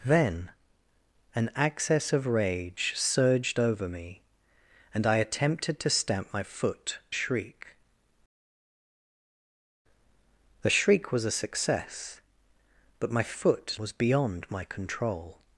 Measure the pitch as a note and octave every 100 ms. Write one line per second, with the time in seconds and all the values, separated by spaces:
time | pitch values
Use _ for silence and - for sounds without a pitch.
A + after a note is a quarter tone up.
0 | B2 E3 B2+ E2+ F2+ _ _ _ _ _
1 | _ _ _ A#2+ A2+ C3+ D3 - - D#3
2 | - D3 C3 A2+ G2 F2+ F2 - - -
3 | - - B2+ B2+ B2+ - A#2 G#2 F#2 F2
4 | E2+ F#2 _ _ _ _ _ - _ -
5 | A2 A2 G#2+ - C#3+ D#3+ - D#3 D3+ -
6 | - G2 - G#2 F#2+ - A2+ - - -
7 | _ - - B2 F#2+ _ - _ _ _
8 | _ _ _ _ _ _ _ _ _ _
9 | _ _ _ _ _ _ _ _ _ _
10 | _ _ _ _ _ _ A2 - - G3+
11 | - B2 A2 - G#2+ - - G#2 - -
12 | - - _ _ _ _ _ _ _ _
13 | A2 A#2 - - F3+ A#2+ - - G#2+ -
14 | A#2 C#3 B2+ F2 - F#2+ F2 - F#2 -
15 | A#2 F2+ E2+ - _